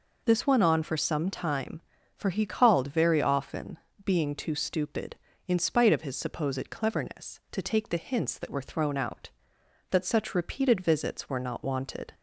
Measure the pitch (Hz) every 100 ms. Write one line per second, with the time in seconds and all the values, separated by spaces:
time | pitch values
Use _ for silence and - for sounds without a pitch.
0 | _ _ - 226 - 254 175 160 160 156
1 | - 151 175 - 165 139 - - _ _
2 | _ _ 196 190 214 - 240 156 135 160
3 | 170 160 139 139 - - - 156 _ _
4 | - 180 147 143 - 151 - 160 147 -
5 | - - _ _ - 180 - 240 240 147
6 | 139 - - - 143 131 - - 220 175
7 | 127 - - - _ - - 220 - 170
8 | - 247 139 - - 139 - - 151 139
9 | 120 - - _ _ _ _ _ _ 185
10 | - 220 - 190 - - 269 196 170 151
11 | 117 - - 131 127 120 135 131 135 -
12 | - _